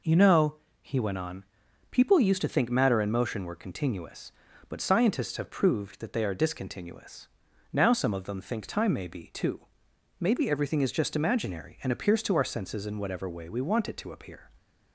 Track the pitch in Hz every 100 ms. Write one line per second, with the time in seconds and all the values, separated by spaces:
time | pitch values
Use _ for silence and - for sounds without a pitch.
0 | 160 165 202 170 151 - _ _ - 135
1 | 107 95 90 92 - _ _ _ _ -
2 | 247 370 196 190 139 - 120 123 135 113
3 | 107 117 120 107 87 85 92 - 143 95
4 | 82 - - _ _ - - - - 196
5 | 247 - 117 - 104 - 190 113 101 -
6 | 107 117 107 95 156 - 95 92 87 90
7 | - - - _ _ _ _ 139 185 247
8 | 123 98 92 95 - 113 - - 226 123
9 | 90 87 82 - 160 95 - _ _ _
10 | _ _ 175 247 247 143 143 151 135 -
11 | 147 151 160 233 104 85 - - 127 123
12 | - 214 - 170 - - 95 107 104 104
13 | 98 92 92 85 82 113 143 226 - -
14 | - - - - - - _ _ _